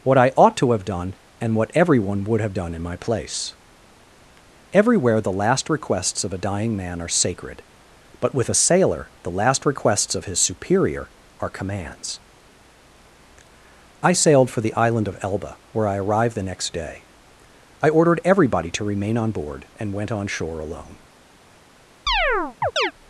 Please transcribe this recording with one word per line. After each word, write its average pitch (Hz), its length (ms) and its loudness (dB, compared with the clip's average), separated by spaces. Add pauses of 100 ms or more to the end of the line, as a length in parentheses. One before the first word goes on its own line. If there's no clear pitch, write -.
"What 131 140 4
I 127 180 6
ought 208 220 6
to 127 140 2
have 104 140 0
done, 92 300 -6 (240)
and 113 160 -2
what 110 200 0
everyone 113 480 2
would 107 180 0
have 104 140 -4
done 87 200 -4
in 82 80 -8
my 87 140 -6
place. - 580 -6 (1160)
Everywhere 180 500 4
the 101 100 -2
last 101 400 0
requests - 520 -4
of 95 100 -6
a 92 100 -6
dying 104 320 -2
man 90 260 -8
are 85 80 -10
sacred; - 540 -4 (560)
but - 160 -2
with 123 120 0
a - 140 0
sailor 131 480 2 (140)
the 90 80 -6
last 110 340 0
requests 127 480 0
of 90 120 -6
his 87 140 -6
superior 95 680 0 (300)
are 101 100 -6
commands. - 680 -10 (1800)
I 175 100 4
sailed 139 380 6
for 123 100 -4
the 110 140 -2
Island 113 320 2
of 92 160 -8
Elba, 95 340 -4 (140)
where 107 160 0
I 98 100 -2
arrived 107 380 0
the 98 80 -4
next 92 300 -8
day; 80 320 -10 (760)
I 151 80 4
ordered 165 340 4
everybody 117 460 4
to 107 160 -6
remain 104 320 -2
on 110 140 -2
board, 73 340 -8 (120)
and 104 180 -8
went 104 160 -6
on 101 160 -4
shore 80 320 -6
alone. 78 400 -12 (2000)